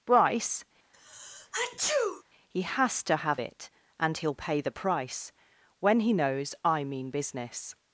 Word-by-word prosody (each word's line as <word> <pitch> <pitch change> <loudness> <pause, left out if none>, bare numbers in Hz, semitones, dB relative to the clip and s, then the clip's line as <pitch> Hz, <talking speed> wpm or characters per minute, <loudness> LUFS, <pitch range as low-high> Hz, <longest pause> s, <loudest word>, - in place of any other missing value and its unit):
Bryce, 240 -1 +5 1.8
he 185 - -3
has 255 +8 +2
to 160 -5 +3
have 150 -5 0
it; 120 - -8 0.3
and 160 0 +2
he'll 155 -4 -1
pay 150 0 -1
the - - -3
price, 175 -10 -2 0.5
when 210 +5 +5
he 230 +1 +3
knows 140 -5 +1
I 160 -4 +3
mean 135 -1 -6
business." 130 -3 -5
155 Hz, 130 wpm, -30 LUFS, 140-190 Hz, 1.8 s, Bryce